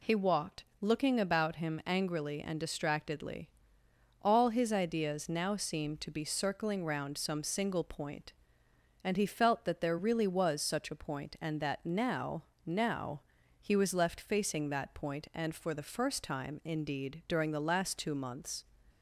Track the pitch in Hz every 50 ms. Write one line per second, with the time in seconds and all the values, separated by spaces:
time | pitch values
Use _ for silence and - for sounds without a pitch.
0 | - - 220 208 190 185 170 147 156 190 _ - - _ _ _ 202 202 226 -
1 | 277 269 254 240 202 175 170 165 160 160 165 151 165 160 156 156 - - 180 190
2 | 190 185 175 160 147 147 147 151 - - 160 156 165 156 - - - 156 151 156
3 | - - 151 147 - - - - 160 - _ - - _ _ _ _ _ _ _
4 | _ _ _ _ - 202 214 233 247 240 220 247 247 214 220 196 180 165 170 160
5 | 156 147 147 151 - - 165 170 175 196 208 190 - - - 156 151 147 156 -
6 | - - 151 156 151 - - - - 190 190 - - 214 208 196 175 156 147 143
7 | 143 139 147 - - - 156 151 147 - - - 196 196 185 170 160 - - -
8 | 147 143 147 - - - _ _ _ _ _ _ _ _ _ _ _ _ _ _
9 | - 185 185 185 208 185 - - 233 233 226 - - - 170 - - 165 170 170
10 | 180 226 233 226 214 190 175 185 185 170 147 151 - - 160 151 - - 156 -
11 | - - 147 143 147 156 - - - 160 151 151 151 143 135 - - 170 170 202
12 | 247 254 190 131 127 139 147 165 - _ _ _ _ - 165 202 233 233 151 -
13 | - - 147 151 _ _ _ _ _ _ _ _ _ - 208 196 196 180 - 180
14 | 170 170 - - - - 220 208 196 - - 156 147 147 143 139 139 - _ -
15 | - 147 139 147 - - - 160 165 156 156 - - 170 156 147 147 - - -
16 | 247 277 269 - - - 147 131 127 139 147 143 _ 165 165 156 151 147 143 135
17 | 135 135 147 165 - - 175 160 156 156 151 147 147 160 170 185 190 - - -
18 | - 156 147 139 131 127 123 143 175 - - - - - - - - - _ _